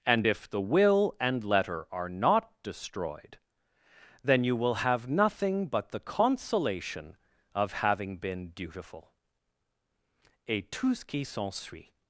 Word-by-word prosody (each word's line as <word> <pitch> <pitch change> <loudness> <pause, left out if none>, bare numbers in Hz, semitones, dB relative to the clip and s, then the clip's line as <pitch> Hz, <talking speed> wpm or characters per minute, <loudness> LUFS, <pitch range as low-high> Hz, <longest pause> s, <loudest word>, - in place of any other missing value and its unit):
And 115 -2 +5
if 110 - +1
the 100 - -2
will 200 - +5
and 125 -2 0
letter 95 -6 +1
are 90 0 -5
not 215 - +3
destroyed, - - -8 0.9
then 130 -3 +5
you 125 0 +2
will 120 0 +1
have 125 +2 +1
nothing 195 +3 +2
but - - -3
the - - -7
consolation 215 - -1 0.4
of 100 -1 -1
having 100 -3 0
been 90 -1 -7
dutiful 85 -2 -13 1.4
et 105 -3 -2
tout 260 -1 0
ce - - -10
qui 145 -1 -5
s'ensuit! 100 -6 -8
120 Hz, 130 wpm, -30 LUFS, -, 1.4 s, And